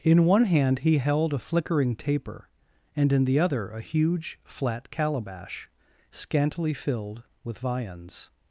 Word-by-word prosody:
In 165 +1 +7
one 200 +7 +6
hand 140 - +3
he 160 +2 +4
held 145 +3 +1
a 140 - -1
flickering 150 -4 0
taper, 145 +5 -4 0.5
and 145 -2 +3
in 135 -1 +4
the 130 +2 +3
other 135 - 0
a 110 +1 -9
huge, 160 +5 -1
flat 120 -2 -5
calabash, 125 - -5 0.4
scantily 155 +2 0
filled 115 -6 -5 0.2
with 115 -2 -8
viands. 115 -9 -6
145 Hz, 140 wpm, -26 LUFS, 120-160 Hz, 0.5 s, In